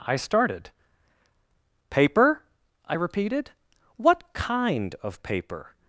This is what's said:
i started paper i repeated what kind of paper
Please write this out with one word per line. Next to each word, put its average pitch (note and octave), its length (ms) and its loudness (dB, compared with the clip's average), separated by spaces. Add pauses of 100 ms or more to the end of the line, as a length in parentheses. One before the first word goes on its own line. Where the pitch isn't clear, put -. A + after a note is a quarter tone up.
i B2+ 140 -2
started E3+ 560 -2 (1160)
paper A#3 540 4 (420)
i - 100 -4
repeated G3+ 580 -4 (460)
what E4+ 360 0
kind A#3 680 -2
of G#2 200 -10
paper F2 540 -8 (120)